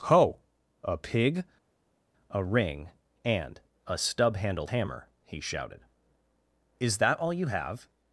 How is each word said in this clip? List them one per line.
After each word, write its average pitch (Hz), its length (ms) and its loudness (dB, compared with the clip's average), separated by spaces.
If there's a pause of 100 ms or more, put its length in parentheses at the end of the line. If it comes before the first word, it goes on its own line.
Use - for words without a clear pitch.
"Ho! - 340 6 (420)
A 87 160 -2
pig, 135 460 0 (880)
a 101 120 -2
ring, 90 460 -2 (340)
and 92 380 -2 (260)
a 87 120 -4
stub 117 380 0
handled 92 340 -2
hammer!" 90 400 -4 (160)
he - 160 -12
shouted. 65 400 -8 (1000)
"Is 117 180 0
that 117 200 4
all 170 160 -2
you 180 140 -2
have? 92 400 -4 (240)